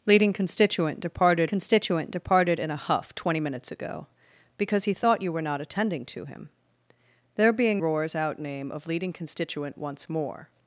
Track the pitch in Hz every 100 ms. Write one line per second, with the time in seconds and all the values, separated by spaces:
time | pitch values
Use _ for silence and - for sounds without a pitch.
0 | - 208 208 196 190 - 208 - 160 -
1 | 170 - 175 170 160 196 - 214 - 170
2 | 151 180 - 185 175 170 156 147 - 139
3 | - - 175 160 151 127 - - - -
4 | - _ _ _ _ - 202 202 202 190
5 | 233 226 185 160 156 143 147 - 214 156
6 | 120 - 143 - - _ _ _ _ _
7 | _ _ _ - 220 226 233 202 165 156
8 | 156 160 156 - 147 139 139 151 165 165
9 | 185 - 165 - 165 151 143 - 147 139
10 | - 160 139 - - _